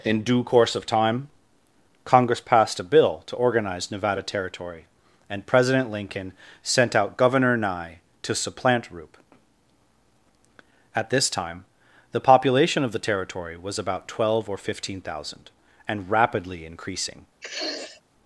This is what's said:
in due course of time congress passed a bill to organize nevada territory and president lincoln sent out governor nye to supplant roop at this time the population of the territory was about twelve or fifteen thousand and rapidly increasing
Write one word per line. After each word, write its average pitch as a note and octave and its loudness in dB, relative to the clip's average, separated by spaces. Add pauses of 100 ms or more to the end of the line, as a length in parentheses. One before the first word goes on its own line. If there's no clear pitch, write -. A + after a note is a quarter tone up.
in A2 0
due B2 2
course A#2 4
of F#2+ -4
time A2+ 0 (760)
congress B2 4
passed - 4
a G2+ -8
bill F#2 2
to - -12
organize G#2+ -2
nevada G2 -2
territory F2+ -10 (440)
and G2+ -10
president B2+ 2
lincoln G2 -8 (320)
sent A#2+ 2
out G2+ 2
governor B2+ 2
nye F2 -6 (240)
to A#2 -6
supplant A#2+ 0
roop E2 -18 (1800)
at A2 -2
this C3 0
time F2 -6 (480)
the A#2 -2
population C3+ 6
of A2 -6
the A2 -4
territory F#2 -6
was F#2+ -8
about F#2 -6
twelve A2 -2
or G2 -6
fifteen G2 -8
thousand D2+ -12 (360)
and G2+ -6
rapidly F#2+ 0
increasing F2 -12 (1000)